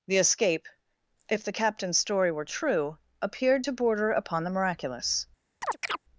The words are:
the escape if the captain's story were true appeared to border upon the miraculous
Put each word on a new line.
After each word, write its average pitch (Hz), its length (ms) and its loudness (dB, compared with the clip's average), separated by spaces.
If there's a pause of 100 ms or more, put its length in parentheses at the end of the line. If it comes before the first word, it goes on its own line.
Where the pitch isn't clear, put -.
the 190 100 4
escape 180 500 2 (600)
if 214 140 0
the 208 80 -4
captain's 208 480 0
story 190 320 2
were 151 140 -4
true 160 520 0 (240)
appeared 254 460 0
to 277 80 -2
border 220 400 0
upon 165 320 -2
the 180 60 -4
miraculous 175 760 -2 (920)